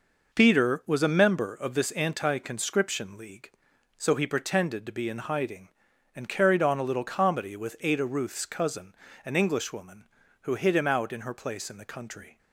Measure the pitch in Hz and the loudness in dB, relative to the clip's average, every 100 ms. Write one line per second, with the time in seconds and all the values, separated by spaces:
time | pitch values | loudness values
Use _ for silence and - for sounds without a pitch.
0 | _ _ _ - 226 160 120 139 - 147 | _ _ _ 6 8 8 4 0 0 2
1 | 156 165 208 185 101 110 135 131 135 185 | 4 6 4 4 -2 -4 -4 -2 -2 -2
2 | 160 - 151 139 - 120 - 202 196 - | -4 -2 -2 -2 -6 -8 -2 0 0 -4
3 | 101 101 110 98 - _ _ _ _ _ | -8 -12 -16 -18 -20 _ _ _ _ _
4 | - 139 143 139 - 190 170 110 110 117 | 0 0 0 -2 0 0 0 -4 -8 -6
5 | 117 113 117 151 123 95 95 _ _ _ | -6 -6 -4 -4 -4 -6 -18 _ _ _
6 | _ - 123 - 190 185 151 139 127 127 | _ -14 -10 2 4 6 2 2 0 -2
7 | 120 - 190 147 98 101 113 - 160 147 | -2 2 2 2 -6 -8 -8 -4 0 0
8 | 131 139 120 - - - 160 - 92 _ | 0 -2 -4 -6 -10 -2 -2 -2 -14 _
9 | - - - 147 196 135 - 113 92 101 | -20 -16 -2 0 2 0 -4 -10 -14 -20
10 | - _ _ _ - 120 185 170 147 131 | -20 _ _ _ -4 2 4 4 2 0
11 | 113 117 120 120 131 104 - 101 107 - | 0 -6 -10 -8 -8 -8 -12 -14 -14 -14
12 | 117 107 95 _ _ | -14 -16 -18 _ _